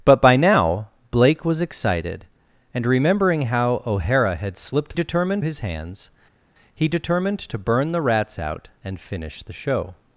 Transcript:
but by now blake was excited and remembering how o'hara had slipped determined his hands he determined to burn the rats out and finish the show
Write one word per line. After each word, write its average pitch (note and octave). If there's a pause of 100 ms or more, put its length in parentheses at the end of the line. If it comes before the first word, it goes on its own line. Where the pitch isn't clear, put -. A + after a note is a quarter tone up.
but C3+
by B2+
now G#2+ (220)
blake B2+
was E3
excited F2 (480)
and A#2+
remembering D#3+
how A#2+
o'hara G#2
had F#2+
slipped -
determined F3+
his D#3
hands E2+ (640)
he D#3
determined F3
to -
burn B2
the E3+
rats A2
out D#2 (160)
and F#2+
finish D#2+
the -
show F#2+ (220)